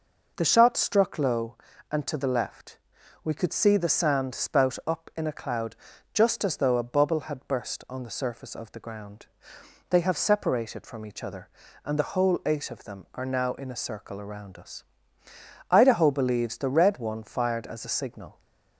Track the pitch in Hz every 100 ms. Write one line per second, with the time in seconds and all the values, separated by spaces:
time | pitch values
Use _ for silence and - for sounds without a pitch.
0 | _ _ _ - 165 226 240 240 - 202
1 | 190 - 135 117 113 - - - _ 151
2 | 143 143 131 123 101 - - - _ _
3 | - _ 160 151 170 - 208 202 160 -
4 | 160 139 131 - - 147 131 - - 165
5 | - - 156 - - 120 113 - - -
6 | _ - 226 - 196 - 131 123 120 143
7 | 151 160 - 135 _ 127 - - - 131
8 | 117 - 127 117 120 - 113 113 - 110
9 | 104 104 - _ - - - _ _ 180
10 | 170 165 - 208 170 123 113 104 - 110
11 | 110 - 107 95 - _ - - - 151
12 | 147 185 190 175 - 151 - 120 - 98
13 | - - 131 131 127 - 135 120 - 107
14 | - 101 101 104 101 90 - - _ _
15 | _ _ - - - - - 196 262 175
16 | 156 135 127 123 117 - 135 143 190 190
17 | 113 110 110 - 120 117 117 117 - -
18 | 127 - 87 - _ _ _